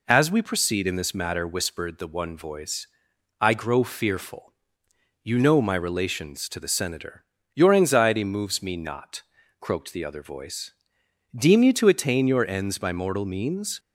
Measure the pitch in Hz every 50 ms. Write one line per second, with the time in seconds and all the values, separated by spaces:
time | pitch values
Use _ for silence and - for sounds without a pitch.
0 | _ - 120 135 156 160 190 226 214 - 233 - - - 113 101 92 92 92 90
1 | 90 - - 98 87 85 87 87 85 85 85 90 - - _ - 87 85 82 _
2 | - 82 78 87 87 85 82 80 - 78 76 76 78 - - - - _ _ _
3 | _ _ _ _ _ _ _ _ 110 110 113 110 - 117 120 127 120 - - -
4 | 113 107 - - - - - - _ _ _ _ _ _ _ _ _ _ _ _
5 | _ _ _ _ _ 107 117 123 127 147 160 151 113 98 92 90 85 87 87 90
6 | 95 90 - - 82 73 71 - - - - 90 - 78 - - 101 87 82 76
7 | - 76 - - _ _ _ _ _ _ _ 131 165 190 202 202 185 139 139 120
8 | 113 113 110 110 104 98 98 104 104 98 - - 101 92 90 87 80 78 71 69
9 | - _ - - _ _ _ _ _ _ _ _ - - 101 82 - - - 90
10 | 80 73 71 76 69 - 71 67 69 71 - - - - _ _ _ _ _ _
11 | _ _ _ _ _ _ - 120 117 160 196 226 247 262 254 - 233 202 180 -
12 | - 131 123 131 131 131 131 127 113 90 98 95 98 98 95 - - 92 87 90
13 | 90 95 95 101 101 98 92 95 107 139 180 196 208 - - - _ _